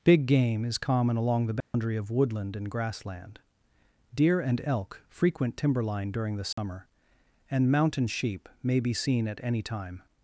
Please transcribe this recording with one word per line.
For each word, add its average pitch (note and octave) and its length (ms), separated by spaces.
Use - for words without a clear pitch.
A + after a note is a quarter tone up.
Big E3 220
game A#2+ 400
is A#2 140
common A#2+ 360
along A#2 300
the A2 80
boundary A2+ 420
of G#2 160
woodland A2 460
and G2+ 140
grassland. G#2 680
Deer F3 260
and B2 240
elk A2+ 460
frequent C#3+ 480
timberline A2 520
during G#2+ 260
the G2+ 80
summer, F#2 420
and C3 200
mountain D3 360
sheep G#2+ 420
may B2+ 180
be A#2+ 140
seen A#2 340
at G#2 140
any A#2+ 180
time. F#2 400